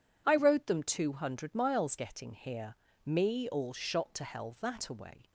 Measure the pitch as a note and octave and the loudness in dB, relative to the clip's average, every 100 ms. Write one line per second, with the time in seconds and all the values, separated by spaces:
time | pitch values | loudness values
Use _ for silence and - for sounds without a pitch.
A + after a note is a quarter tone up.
0 | _ _ - D4+ C#4+ D4 - E3 - - | _ _ 4 8 8 6 2 0 0 0
1 | D3+ C#3 D3 B2+ D#3 A3+ C4 B3+ D#3 - | 0 0 -4 -4 -4 0 2 2 0 -2
2 | A#2+ - A#2+ A2 C3 A#2 A2 - _ _ | -6 -8 -12 -10 -8 -6 -8 -12 _ _
3 | - D#3+ G3 B3 B3 D3 B2 C3 - E3+ | 0 2 2 0 -2 -2 -4 -6 -2 -2
4 | - - C3+ A#2+ A2 B2 A#3 A#3 - A2+ | -2 -8 -8 -8 -10 -6 -6 -6 -8 -10
5 | F2+ F2 - | -12 -16 -20